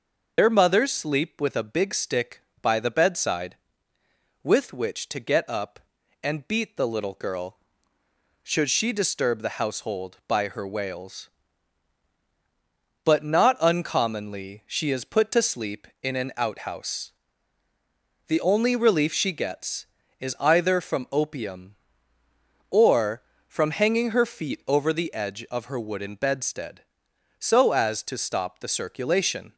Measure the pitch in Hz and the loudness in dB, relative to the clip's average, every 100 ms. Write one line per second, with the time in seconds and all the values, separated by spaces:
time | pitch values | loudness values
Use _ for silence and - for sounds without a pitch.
0 | _ _ _ - 214 220 180 190 269 - | _ _ _ 2 4 6 6 4 2 -4
1 | 156 143 151 - 143 123 107 160 196 - | -2 0 -2 -2 -2 -2 -4 -2 -2 -4
2 | - 127 120 - _ _ 117 113 117 131 | -2 -2 -2 -10 _ _ 0 2 0 2
3 | 180 175 - 87 90 - _ _ _ _ | 2 2 -4 -4 -6 -12 _ _ _ _
4 | _ _ _ _ 139 240 - 127 110 - | _ _ _ _ 2 2 2 -4 -4 -4
5 | - 139 117 139 - 113 104 - _ _ | -10 -10 0 0 0 -6 -6 -12 _ _
6 | _ _ 143 151 - 220 220 - 123 110 | _ _ -6 -6 -4 -4 -4 -2 -2 -2
7 | 101 98 101 92 92 _ _ _ _ _ | -4 -6 -6 -4 -8 _ _ _ _ _
8 | _ _ _ _ - - 143 - 226 208 | _ _ _ _ -4 -2 0 0 -2 -2
9 | 196 - 127 110 107 - 110 - 113 98 | -4 0 0 0 -4 -2 -4 -4 -6 -6
10 | 92 _ - 110 104 110 98 104 98 87 | -8 _ -2 0 0 -6 -6 -4 -4 -8
11 | 95 - - _ _ _ _ _ _ _ | -12 -18 -20 _ _ _ _ _ _ _
12 | _ _ _ _ _ _ _ _ _ _ | _ _ _ _ _ _ _ _ _ _
13 | - 151 151 160 226 254 165 175 170 151 | 2 2 2 4 4 4 2 0 -2 -2
14 | 113 110 104 101 95 104 _ - 151 131 | -2 -4 -8 -10 -10 -14 _ -4 -2 -2
15 | - 214 214 240 - 123 107 104 - _ | 0 0 2 0 0 -4 -6 -8 -14 _
16 | 131 131 131 - 117 - - 87 - - | -6 -4 -6 -2 -4 -4 -10 -8 -8 -10
17 | - _ _ _ _ _ _ _ _ _ | -12 _ _ _ _ _ _ _ _ _
18 | _ _ _ 156 160 214 240 247 233 165 | _ _ _ 0 2 2 2 4 4 4
19 | 151 - 196 160 104 90 - - - _ | 0 0 -4 -2 -6 -6 -10 -10 -14 _
20 | _ _ 131 131 143 170 170 185 - 143 | _ _ -10 0 4 4 4 0 -2 -6
21 | 123 143 151 143 104 92 92 104 _ _ | -2 -2 -2 -4 -8 -8 -16 _ _ _
22 | _ _ _ _ _ _ _ 202 226 127 | _ _ _ _ _ _ _ 6 6 6
23 | 104 117 _ _ _ - 156 151 214 226 | 2 -4 _ _ _ 0 0 4 2 2
24 | 240 226 233 - 151 120 - 143 147 156 | 2 2 0 -2 -6 -6 2 2 2 -2
25 | 175 110 101 101 - 123 - 135 107 101 | -4 -4 -4 -6 -8 -8 -6 -8 -6 -6
26 | 101 101 139 135 - - 82 - _ _ | -6 -2 -2 0 -4 -8 -10 -14 _ _
27 | _ _ _ _ - 240 262 135 110 110 | _ _ _ _ 2 4 6 4 0 -2
28 | - 123 - 104 92 _ - - 92 - | -8 -8 -4 -4 -4 _ -8 -6 -6 -6
29 | 127 185 180 98 92 | 0 0 0 -4 -10